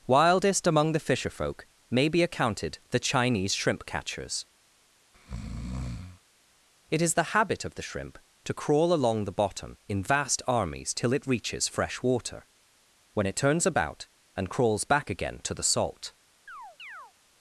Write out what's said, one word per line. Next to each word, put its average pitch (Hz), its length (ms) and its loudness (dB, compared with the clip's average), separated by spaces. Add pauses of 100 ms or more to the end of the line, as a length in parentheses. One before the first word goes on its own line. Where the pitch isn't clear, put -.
Wildest 175 580 6
among 156 280 4
the 160 60 0
fisher - 300 0
folk - 380 -6 (240)
may 131 180 4
be 170 140 4
accounted 117 560 -2 (100)
the 127 100 0
Chinese 120 540 2
shrimp - 320 0
catchers. - 600 -6 (2500)
It 160 120 0
is 165 140 2
the 160 200 0
habit 180 300 0
of 85 80 -8
the - 80 -10
shrimp - 360 -10 (280)
to - 80 -4
crawl 160 400 2
along 113 320 2
the 95 120 -4
bottom 95 380 -2 (140)
in 101 120 0
vast 139 460 0
armies 87 460 -2
till 120 180 0
it 143 160 -2
reaches 113 400 -2
fresh - 340 -4
water, - 440 -2 (680)
when 104 120 0
it 98 100 -2
turns 147 300 2
about - 420 -2 (300)
and 92 120 -2
crawls 107 360 2
back 143 260 0
again 65 360 -6
to 90 100 -4
the 82 80 -8
salt. - 500 -2 (1300)